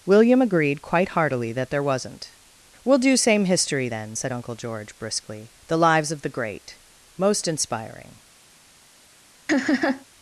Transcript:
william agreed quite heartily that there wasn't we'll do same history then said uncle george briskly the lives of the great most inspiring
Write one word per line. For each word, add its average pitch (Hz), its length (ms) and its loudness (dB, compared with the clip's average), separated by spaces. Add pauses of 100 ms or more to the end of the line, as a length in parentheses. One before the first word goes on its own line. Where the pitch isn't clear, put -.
william 233 360 6
agreed 160 400 2
quite 180 280 0
heartily 131 440 -2
that 127 160 -4
there 143 140 -2
wasn't - 500 -6 (500)
we'll 269 140 4
do 262 180 4
same 214 300 4
history 151 420 0
then 110 300 -8
said 127 200 -6
uncle 120 240 -8
george 110 440 -12
briskly 107 540 -10 (140)
the 165 100 -2
lives 160 340 2
of 147 100 -8
the 151 80 -8
great 110 500 -10 (380)
most 202 300 0
inspiring 113 720 -8 (2000)